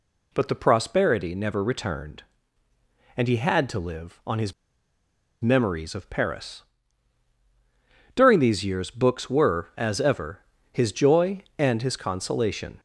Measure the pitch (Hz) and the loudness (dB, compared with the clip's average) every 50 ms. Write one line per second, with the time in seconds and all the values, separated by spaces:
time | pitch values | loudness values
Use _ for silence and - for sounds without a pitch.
0 | _ _ _ _ _ _ _ 139 135 - 131 - - 147 120 113 - - - 185 | _ _ _ _ _ _ _ -4 -4 -4 -6 0 4 4 4 4 2 0 0 2
1 | 196 170 123 101 92 82 87 95 104 107 101 104 98 113 127 - - 101 78 69 | 2 2 2 0 -2 -6 -6 -4 -4 -4 -2 -2 -2 -2 -4 -4 -4 -6 -6 -6
2 | 73 76 69 - - _ _ _ _ _ _ _ _ _ _ _ _ _ _ _ | -8 -14 -16 -18 -20 _ _ _ _ _ _ _ _ _ _ _ _ _ _ _
3 | _ _ _ - 123 123 123 110 120 180 202 170 143 120 - 104 85 87 82 80 | _ _ _ -2 0 0 0 0 0 0 0 0 0 -2 -4 -6 -6 -6 -8 -10
4 | 82 87 - _ _ - 113 110 113 101 - _ _ _ _ _ _ _ _ _ | -12 -14 -18 _ _ -6 -4 -2 -2 -4 -6 _ _ _ _ _ _ _ _ _
5 | _ _ _ _ _ _ _ _ 117 113 131 131 120 98 87 80 80 - - 98 | _ _ _ _ _ _ _ _ 2 2 4 4 2 0 -2 -6 -8 -10 -10 -12
6 | - _ - - 120 90 62 - - - - - _ _ _ _ _ _ _ _ | -12 _ -4 -4 -4 -4 -4 -8 -12 -18 -18 -20 _ _ _ _ _ _ _ _
7 | _ _ _ _ _ _ _ _ _ _ _ _ _ _ _ _ _ _ _ _ | _ _ _ _ _ _ _ _ _ _ _ _ _ _ _ _ _ _ _ _
8 | _ _ _ - 262 262 226 170 131 117 107 90 95 98 95 92 90 - - 117 | _ _ _ 6 8 8 8 8 6 4 2 2 -2 -4 -4 -4 -6 -8 -4 2
9 | 127 127 123 - - - 123 147 156 113 85 85 82 - _ - 117 110 101 95 | 2 2 2 0 -8 -4 0 2 2 2 2 -2 -6 -10 _ -6 -4 -4 -2 0
10 | 131 147 120 - 80 76 104 - _ _ _ _ _ _ _ - 123 107 - - | 2 0 0 0 -6 -12 -12 -16 _ _ _ _ _ _ _ -2 -2 -2 0 2
11 | 143 139 151 170 175 185 196 185 _ _ _ - 151 131 120 113 120 131 - - | 4 4 6 4 2 0 -4 -8 _ _ _ -2 0 0 0 0 -2 -6 -6 -6
12 | - 107 92 95 - - 131 127 117 104 90 - - 69 55 - | -6 -6 -6 -6 -6 -6 -2 -2 -2 -2 -2 -6 -12 -12 -14 -16